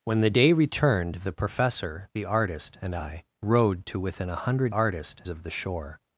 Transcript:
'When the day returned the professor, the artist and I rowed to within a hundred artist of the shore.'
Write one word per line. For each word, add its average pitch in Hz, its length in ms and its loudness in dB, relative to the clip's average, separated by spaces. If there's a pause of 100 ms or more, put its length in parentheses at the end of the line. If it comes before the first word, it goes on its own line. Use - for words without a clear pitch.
'When 110 180 2
the 110 100 6
day 123 200 6
returned 139 640 2
the 90 160 -4
professor, 98 840 -4
the 104 100 -4
artist 95 560 -2
and 90 140 -4
I 82 280 -8 (200)
rowed 104 440 4
to - 120 -6
within 92 320 -4
a 85 100 -6
hundred 127 320 0
artist 101 580 -2
of 82 140 -8
the 82 80 -10
shore.' 80 500 -8 (180)